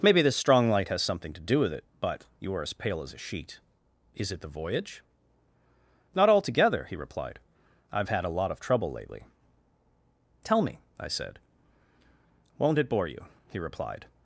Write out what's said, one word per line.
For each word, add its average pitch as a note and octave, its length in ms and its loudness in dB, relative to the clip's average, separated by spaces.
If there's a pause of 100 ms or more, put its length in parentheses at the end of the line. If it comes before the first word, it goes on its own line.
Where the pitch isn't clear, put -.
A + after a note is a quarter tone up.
'Maybe F#3+ 180 6
this C#3+ 140 4
strong B2 340 6
light G2+ 200 2
has F2+ 140 -2
something F2 300 -4
to E2+ 80 -14
do A2+ 180 2
with G#2+ 120 2
it, C#2+ 120 -8 (160)
but E2+ 260 -4 (140)
you F#2+ 160 -4
are E2 80 -4
as C#2+ 100 -8
pale F2+ 280 -4
as C2+ 120 -12
a - 60 -16
sheet. - 400 -10 (560)
Is F#2+ 160 -4
it F2+ 100 -8
the E2 60 -12
voyage?' E2 560 -6 (1120)
"'Not G3 140 6
altogether,' F3 600 4
he G2 60 -6
replied. C#2+ 440 -8 (520)
'I've G2+ 180 -2
had F#2+ 160 0
a E2+ 100 -2
lot F2+ 160 0
of D2+ 80 -6
trouble G#2+ 320 0
lately.' G#1+ 340 -12 (1160)
"'Tell A3 200 2
me,' D#2 160 -4 (200)
I - 80 -8
said. - 300 -8 (1200)
"'Won't D3 220 2
it B2+ 100 -2
bore G2+ 180 0
you?' C2 200 -12 (240)
he - 80 -6
replied. C2+ 480 -8 (180)